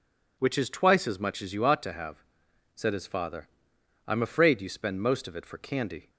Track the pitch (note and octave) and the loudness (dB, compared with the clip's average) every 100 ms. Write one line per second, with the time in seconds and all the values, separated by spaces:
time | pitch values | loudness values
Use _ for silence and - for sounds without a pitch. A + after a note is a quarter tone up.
0 | _ _ _ _ C3 - B2 - F#3 F#3+ | _ _ _ _ 0 2 -2 4 6 6
1 | C3 F#2+ G2+ - F#2+ G2+ B2+ D3 G2+ E2 | 2 -2 -4 -4 -6 2 2 2 0 -8
2 | D#2+ D2+ _ _ _ _ _ - A2 G2 | -10 -12 _ _ _ _ _ -4 -2 -2
3 | - F#2+ E2 E2 - _ _ _ _ _ | -4 -4 -4 -8 -14 _ _ _ _ _
4 | - A2 A2+ - E3 A2 F#2+ - G#2 F#2+ | -4 -2 0 4 4 4 -4 -6 -6 -2
5 | A2+ C3+ - E2 - - - C#3 G#2+ E2 | 0 -2 -4 -12 -12 -16 -6 -4 -4 -8
6 | _ | _